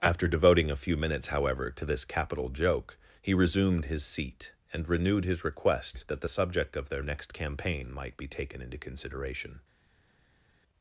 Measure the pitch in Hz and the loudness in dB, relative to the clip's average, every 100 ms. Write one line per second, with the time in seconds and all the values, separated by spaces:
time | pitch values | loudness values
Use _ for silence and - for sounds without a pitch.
0 | 87 90 85 80 90 85 76 71 - 78 | 4 4 2 8 8 8 4 -2 0 0
1 | 80 73 - 71 69 65 60 64 73 64 | 0 -2 -2 0 0 -2 -6 -6 -4 -2
2 | - - 73 - 64 67 90 71 - - | -2 -4 -2 -4 -4 0 2 2 -4 -20
3 | - - - 92 87 98 98 87 73 78 | -20 -8 0 4 6 6 4 2 0 -2
4 | - - 65 - - _ _ - 80 85 | -2 -2 -4 -8 -16 _ _ -6 0 2
5 | 92 104 90 85 80 - 98 65 - - | 4 2 0 -2 -4 0 2 2 -2 -6
6 | - 73 82 - 90 85 76 73 69 69 | -6 -4 -2 0 0 0 -2 -4 -6 -6
7 | 71 73 - - 78 69 92 76 62 67 | -4 -6 -8 -8 -6 -4 -4 -4 -6 -10
8 | 65 - 69 - 67 65 62 - 65 64 | -10 -12 -10 -8 -8 -10 -12 -12 -10 -10
9 | - 65 67 64 - 69 _ _ _ _ | -8 -6 -6 -8 -10 -16 _ _ _ _
10 | _ _ _ _ _ _ _ _ | _ _ _ _ _ _ _ _